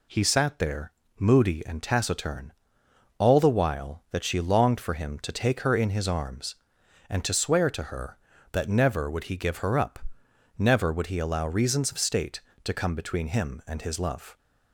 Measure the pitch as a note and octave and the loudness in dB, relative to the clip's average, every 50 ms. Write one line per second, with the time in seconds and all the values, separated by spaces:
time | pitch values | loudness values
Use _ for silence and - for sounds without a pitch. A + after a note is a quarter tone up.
0 | _ _ - A2 G2+ - - C3+ C#3+ C#3+ - _ - D2+ C#2+ D2 D2+ - _ _ | _ _ 0 2 2 4 4 2 2 2 0 _ -4 -2 -2 -6 -10 -12 _ _
1 | _ _ _ - G2 G#2 B2+ C3+ A#2 G2+ D#2+ D#2+ - - D#2+ D#2 - - A#2+ A#2+ | _ _ _ 0 4 6 8 8 6 4 0 -4 -6 -8 -8 -8 -2 0 0 0
2 | - - E2+ - - D#2+ C#2+ C2 C2+ D2 _ _ _ _ _ _ _ _ _ _ | 0 -2 -4 -4 -4 -6 -8 -8 -12 -16 _ _ _ _ _ _ _ _ _ _
3 | _ _ _ _ G2+ A#2 C3+ D3 D#3 D3+ B2 G#2 F2 D#2+ C#2+ C#2 C#2 C#2+ D2 - | _ _ _ _ 4 6 6 8 6 4 4 4 2 2 0 -4 -8 -10 -12 -14
4 | _ _ - F2 - - - F2+ E2+ F2 G2 A2 A#2+ B2 A#2+ - - - D#2+ D#2 | _ _ -6 -4 -4 -2 -2 -2 2 4 4 6 6 4 2 0 -2 -6 -4 -4
5 | E2 C#2+ C#2+ - - - - - - B2 C3 - - C3+ B2 G#2+ A2+ G#2 F#2+ G#2+ | -4 -6 -6 -8 -8 -8 -8 -2 0 0 -2 0 0 0 2 2 2 0 0 0
6 | F#2+ F#2+ F2 E2 C#2+ C2 B1+ - - - - _ _ _ _ _ _ _ _ _ | 0 0 -2 -2 -4 -6 -10 -10 -12 -12 -12 _ _ _ _ _ _ _ _ _
7 | _ _ - F#2 - - F#2+ - - - D#3 F3 F3 C#3+ - - D#2+ - - C2 | _ _ -4 -4 -2 -2 -2 -2 2 2 2 4 4 2 -2 -4 -8 -8 -8 -8
8 | B1 - - _ _ _ _ _ _ _ - F#2 D#2 - G2+ A2+ C3 C3+ G2+ D#2+ | -10 -10 -12 _ _ _ _ _ _ _ -4 -2 0 2 4 4 4 4 2 0
9 | C#2+ D2 D#2 E2 - - F#2+ F2+ - E2+ D#2+ - - F#2 A#2 C#3+ - - _ - | -4 -2 -4 -6 -4 -6 -6 -2 -2 -2 -2 0 -2 0 0 0 0 -2 _ -8
10 | - - - - _ _ _ _ _ _ _ - G2 A#2 B2+ A2 F#2+ E2 D#2+ E2+ | -8 -8 -8 -8 _ _ _ _ _ _ _ 0 4 4 4 4 2 0 0 -2
11 | E2 E2+ F#2+ E2+ D#2+ D#2+ D#2+ D#2+ D#2+ D#2+ E2 G#2 B2 B2+ B2+ C#3+ C3+ - - - | -4 -4 -2 -4 -2 -2 -2 -2 -2 -2 0 0 0 0 0 -2 -2 -4 -4 -4
12 | - - - G#2 D#2 - - - _ _ _ _ _ - F#2 - - F2+ E2 D#2 | -4 -2 -2 -2 -2 -4 -10 -16 _ _ _ _ _ -6 -4 -2 -2 -2 -2 -4
13 | - - - E2+ E2 D2+ F2+ A#2 F2+ C#2+ C2+ - _ - E2 D#2 - E2+ D#2+ F#2 | -6 -4 -4 -4 -4 -2 -2 -2 -2 -2 -6 -12 _ -10 -10 -8 -6 -6 -4 -4
14 | F2+ E2 B1+ - - - - _ _ _ _ _ _ _ | -4 -4 -4 -6 -12 -20 -20 _ _ _ _ _ _ _